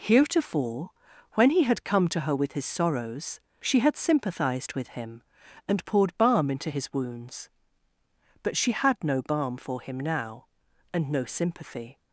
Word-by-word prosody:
Heretofore, 200 Hz, -, +3 dB, 0.4 s
when 230 Hz, +5 st, +7 dB
he 355 Hz, +3 st, +5 dB
had 240 Hz, -6 st, +2 dB
come 195 Hz, -3 st, +3 dB
to 165 Hz, 0 st, -2 dB
her 155 Hz, -2 st, 0 dB
with 140 Hz, 0 st, -1 dB
his 140 Hz, -2 st, -4 dB
sorrows, 140 Hz, -5 st, -2 dB, 0.2 s
she 260 Hz, -3 st, +3 dB
had 300 Hz, +4 st, +4 dB
sympathized 170 Hz, -, 0 dB
with 130 Hz, -2 st, -5 dB
him, 115 Hz, -1 st, -10 dB, 0.5 s
and 200 Hz, -2 st, 0 dB
poured 195 Hz, -4 st, +2 dB
balm 225 Hz, -, +5 dB
into 140 Hz, +4 st, -3 dB
his 140 Hz, -3 st, -5 dB
wounds. 125 Hz, -2 st, -6 dB, 0.9 s
But -, -, -3 dB
she 245 Hz, -, +3 dB
had 260 Hz, +1 st, +2 dB
no 135 Hz, -4 st, +1 dB
balm 140 Hz, -3 st, -2 dB
for 125 Hz, -1 st, -7 dB
him 130 Hz, 0 st, -8 dB
now 135 Hz, -7 st, -4 dB, 0.5 s
and 160 Hz, -5 st, -1 dB
no 135 Hz, -4 st, 0 dB
sympathy. 140 Hz, -6 st, -6 dB
150 Hz, 160 wpm, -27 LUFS, 130-200 Hz, 0.9 s, when